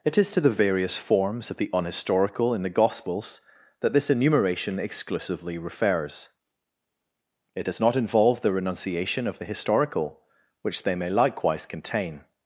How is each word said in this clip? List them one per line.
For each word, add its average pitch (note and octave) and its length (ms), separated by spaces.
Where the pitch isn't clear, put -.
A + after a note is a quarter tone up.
It D3+ 140
is G3 140
to F3+ 100
the D3 80
various G2 480
forms G#2 540
of - 60
the G#2 160
unhistorical F#2+ 800
in F#2 80
the F#2+ 60
Gospels G#2 720
that A2+ 120
this C3+ 160
enumeration A#2+ 720
exclusively F2 800
refers: E2+ 720
it F#2 80
does - 160
not A#2+ 160
involve A#2 460
the G#2+ 100
renunciation F#2 760
of G2 100
the - 80
historical G#2+ 760
which F#2+ 200
they F#2+ 120
may F2+ 140
likewise F#2+ 560
contain. E2 580